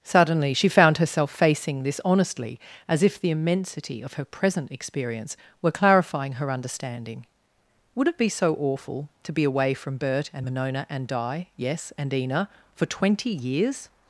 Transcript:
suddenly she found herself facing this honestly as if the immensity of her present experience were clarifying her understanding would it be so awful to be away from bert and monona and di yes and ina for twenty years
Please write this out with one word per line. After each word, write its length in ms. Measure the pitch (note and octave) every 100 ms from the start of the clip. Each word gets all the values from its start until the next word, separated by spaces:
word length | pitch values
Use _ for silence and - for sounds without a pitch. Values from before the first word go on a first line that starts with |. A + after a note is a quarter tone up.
suddenly 500 | - F#3 D#3 E3 C#3
she 140 | C3+ F#3+
found 300 | - E3 D#3
herself 340 | E3 - C#3+
facing 520 | - E3 D3+ - C3+
this 180 | C3+ -
honestly 560 | F#3 F#3+ F3+ - A#2 A#2+ - - -
as 160 | D#3+
if 160 | G3+ -
the 100 | F3+
immensity 720 | D#3 D#3+ F#3 F#3 - - A#2
of 120 | B2
her 120 | -
present 460 | C3+ - F#3+ F3+ B2+
experience 680 | C3 - C#3+ A#2+ A2+ A#2+ - - _
were 100 | E3+
clarifying 640 | - G3 F#3+ - D3+ C#3
her 160 | B2+ C#3+
understanding 760 | C3 B2 - C3 A#2+ A2+ A#2+ - _ _ _ _ _ _ -
would 120 | C#4
it 100 | -
be 120 | A3+
so 260 | - E3+ D3+
awful 540 | C#3 C3+ - B2+ D3 _
to 80 | -
be 120 | D3+
away 300 | D3 C3+ C3+
from 240 | C3+ - C3+
bert 320 | C#3 C3+ D3
and 160 | C#3+
monona 420 | B2+ B2+ C3 C3+ -
and 180 | C#3 B2+
di 400 | B2+ A#2+ D3+ F3+ -
yes 360 | B2 D#3+ - -
and 160 | C#3
ina 380 | C3+ C3 C#3+ G3+ _ _
for 120 | - E3+
twenty 440 | - G3 G#3 B3
years 580 | F3 B2 C3+ A#3 C4+ - _